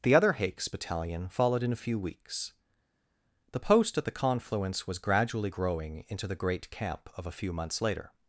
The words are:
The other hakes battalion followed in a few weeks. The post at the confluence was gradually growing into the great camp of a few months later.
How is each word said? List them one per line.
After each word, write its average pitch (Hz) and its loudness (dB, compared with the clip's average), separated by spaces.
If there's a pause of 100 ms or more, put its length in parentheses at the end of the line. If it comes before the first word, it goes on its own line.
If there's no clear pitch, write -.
The 127 8
other 185 6
hakes 98 -2
battalion 85 -4
followed 123 2
in 120 0
a 117 -6
few 113 -2
weeks. - -8 (1000)
The - -4
post 220 4
at 143 -4
the - -4
confluence 110 -2
was 92 -4
gradually 104 2
growing 80 -2
into 98 -6
the 92 -4
great 92 -2
camp - -6
of 85 -8
a 87 -6
few 92 -4
months 82 -4
later. 107 -2 (160)